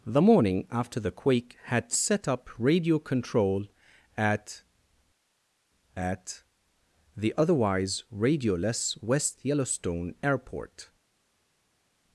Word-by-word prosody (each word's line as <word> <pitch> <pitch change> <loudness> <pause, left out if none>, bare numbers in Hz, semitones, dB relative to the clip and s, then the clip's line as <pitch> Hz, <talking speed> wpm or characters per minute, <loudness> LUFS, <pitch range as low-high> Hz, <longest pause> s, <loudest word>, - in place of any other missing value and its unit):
the 145 - +3
morning 145 - +6
after 120 +1 -3
the 110 - -3
quake 125 -2 0
had 120 -2 -2
set 205 -5 +2
up 125 -2 -3
radio 160 +6 +3
control 105 -9 -1 0.5
at 105 0 -1 1.3
at 90 0 -7 0.7
the 110 +2 -2
otherwise 100 - +2
radioless 115 - 0
West 140 +7 0
Yellowstone 95 - -2
Airport. 140 -2 -4
120 Hz, 90 wpm, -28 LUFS, 100-140 Hz, 1.3 s, morning